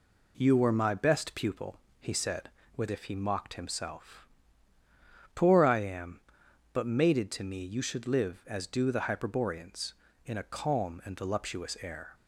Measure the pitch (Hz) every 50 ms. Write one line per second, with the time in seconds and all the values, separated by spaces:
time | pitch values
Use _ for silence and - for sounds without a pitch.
0 | _ _ _ _ _ _ _ - 127 135 131 123 123 120 113 110 110 107 104 98
1 | - 151 156 - - - - - - 107 - - 104 - - - _ _ _ _
2 | - - - - - 110 - - - - _ _ _ _ - - 113 101 104 -
3 | - - 101 98 98 104 101 95 - - - - 87 85 - - 92 80 78 80
4 | - - - - - _ _ _ _ _ _ _ _ _ _ _ _ _ _ _
5 | - - - - - - _ - 170 175 190 180 156 131 120 110 101 98 92 90
6 | 87 87 87 - _ _ _ _ _ _ _ _ _ _ _ 127 117 120 117 127
7 | 156 170 156 127 107 98 - - 104 95 95 95 92 92 101 123 135 - - 127
8 | 113 120 131 135 107 90 87 - _ - 107 98 92 - - 123 127 131 120 113
9 | - - 107 - - 107 98 127 123 101 82 82 85 95 - - - - - _
10 | _ _ _ _ _ - 113 101 - _ - - - 151 147 123 98 87 85 90
11 | - 101 92 - 98 95 104 101 - - - 92 85 - - - - 87 78 76
12 | - - - _ _